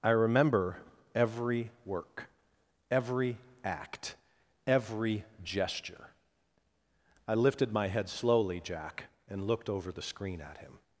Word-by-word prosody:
I 110 - +4
remember 115 -5 +5 0.4
every 120 0 +1
work, - - -7 0.6
every 125 -1 +1 0.3
act, - - -6 0.5
every 110 -4 +2 0.2
gesture. 95 +1 -3 1.2
I 110 - +1
lifted 135 +1 +4
my 105 -2 +2
head 95 -1 -1
slowly, 110 -7 +3
Jack, 85 - -8 0.2
and 100 0 -6
looked 115 +1 0
over 95 -3 -3
the - - -11
screen 95 -4 -6
at 75 +1 -14
him. - - -19
110 Hz, 115 wpm, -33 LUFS, 95-120 Hz, 1.2 s, remember